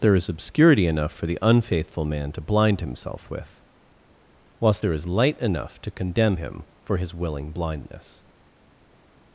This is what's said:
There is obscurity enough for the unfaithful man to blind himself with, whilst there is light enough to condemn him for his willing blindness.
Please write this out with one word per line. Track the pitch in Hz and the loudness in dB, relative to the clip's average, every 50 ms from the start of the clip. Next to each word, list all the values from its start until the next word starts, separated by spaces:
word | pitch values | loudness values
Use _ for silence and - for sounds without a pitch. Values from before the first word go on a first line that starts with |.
There | - 107 98 | 6 6 4
is | 92 - - | 4 2 -2
obscurity | 85 80 - - - - 156 170 151 107 90 | -6 -6 -6 -4 4 6 6 8 8 6 4
enough | 82 78 78 76 78 - | 2 2 0 -2 -4 -4
for | - - | -4 -4
the | 82 85 - - | -4 -4 0 4
unfaithful | 110 117 120 113 - 95 82 78 - - 87 78 | 4 4 4 4 2 -2 -2 -2 -4 -4 -4 -4
man | 76 76 73 71 71 | -2 -2 -4 -4 -6
to | - - | -8 -8
blind | 78 - 104 104 110 107 104 85 | -4 0 2 4 4 4 2 0
himself | 85 69 62 - - - - - - - | -4 -8 -8 -8 -10 -10 -10 -12 -12 -10
with, | - - - - - _ _ _ _ _ _ _ _ _ _ _ _ _ _ _ _ _ _ _ _ _ | -10 -10 -10 -12 -20 _ _ _ _ _ _ _ _ _ _ _ _ _ _ _ _ _ _ _ _ _
whilst | 117 110 104 - | 2 2 2 2
there | - 95 80 | 0 -2 -2
is | 78 80 | -2 -2
light | 87 87 104 123 147 - - | -2 0 0 0 0 0 -2
enough | 131 107 87 73 50 - - - | -2 -2 -2 -2 -4 -8 -14 -12
to | - 101 | -12 -12
condemn | - - 95 92 87 117 113 110 95 | -8 -6 -6 -2 0 2 2 2 2
him | 82 85 57 50 - - _ _ _ _ | -2 -4 -8 -10 -12 -16 _ _ _ _
for | - 101 87 | -4 -2 -2
his | 92 87 87 | -2 -4 -4
willing | 85 87 82 76 71 71 78 | -4 -4 -4 -4 -6 -8 -8
blindness. | 78 87 85 80 80 73 - - - - - - - - _ _ _ _ _ _ _ _ _ _ _ _ _ _ _ _ _ _ _ _ _ _ | -6 -4 -4 -4 -4 -6 -10 -12 -16 -18 -18 -20 -20 -20 _ _ _ _ _ _ _ _ _ _ _ _ _ _ _ _ _ _ _ _ _ _